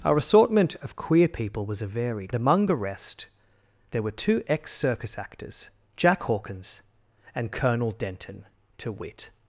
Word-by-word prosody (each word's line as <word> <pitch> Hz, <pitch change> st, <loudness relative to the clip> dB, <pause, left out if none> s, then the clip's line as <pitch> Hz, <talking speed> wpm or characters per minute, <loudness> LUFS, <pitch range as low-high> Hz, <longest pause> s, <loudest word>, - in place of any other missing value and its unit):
Our 150 Hz, -, +4 dB
assortment 210 Hz, +1 st, +6 dB
of -, -, -11 dB
queer 165 Hz, +1 st, +5 dB
people 110 Hz, -8 st, -6 dB
was 105 Hz, 0 st, -5 dB
a -, -, -5 dB
varied 110 Hz, -2 st, -5 dB
among 145 Hz, -, +4 dB
the 185 Hz, -3 st, +3 dB
rest 100 Hz, -7 st, -6 dB, 0.6 s
there 115 Hz, -, -1 dB
were 110 Hz, 0 st, -3 dB
two 210 Hz, -, +1 dB
ex 155 Hz, +1 st, -1 dB
circus 125 Hz, -7 st, -2 dB
actors, -, -, -9 dB, 0.3 s
Jack 175 Hz, -, +4 dB
Hawkins 100 Hz, -4 st, -4 dB, 0.5 s
and 115 Hz, -2 st, -4 dB
Colonel 120 Hz, -3 st, 0 dB
Denton, 95 Hz, 0 st, -9 dB, 0.3 s
to -, -, -6 dB
wit. -, -, -11 dB
120 Hz, 150 wpm, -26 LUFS, 105-160 Hz, 0.6 s, assortment